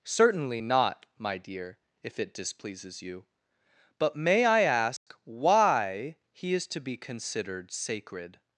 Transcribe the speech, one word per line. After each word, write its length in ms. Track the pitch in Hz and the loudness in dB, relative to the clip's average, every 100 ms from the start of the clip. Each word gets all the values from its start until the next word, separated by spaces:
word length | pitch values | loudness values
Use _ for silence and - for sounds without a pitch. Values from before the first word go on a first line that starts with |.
"Certainly 580 | - - 233 190 135 117 | -6 4 4 4 -4 -4
not, 480 | 113 131 113 - _ _ | 2 2 2 -2 _ _
my 200 | 104 95 | -6 -6
dear, 400 | 92 92 90 - _ _ | -8 -10 -10 -14 _ _
if 180 | 120 - | -10 -6
it 120 | 95 | -6
displeases 720 | - 92 - 107 95 95 90 | -6 -10 -8 -12 -12 -14 -12
you. 220 | 90 92 - _ _ _ _ _ _ _ | -10 -12 -14 _ _ _ _ _ _ _
But 160 | 156 | -2
may 300 | 147 160 208 | 0 2 4
I 160 | 240 220 | 6 4
ask 520 | 175 120 113 131 _ - | 4 4 0 -4 _ -20
why 920 | - 117 151 214 202 131 101 95 139 165 _ | -16 0 4 6 6 4 0 -4 -8 -12 _
he 220 | - 180 | -10 -2
is 140 | 180 - | -2 -2
to 140 | 160 | -8
be 140 | 131 | -8
considered 800 | 120 - 117 - 113 98 92 90 | -8 -8 -10 -6 -6 -4 -8 -8
sacred?" 680 | - - 110 - 92 87 92 _ | -10 -6 -6 -8 -12 -12 -16 _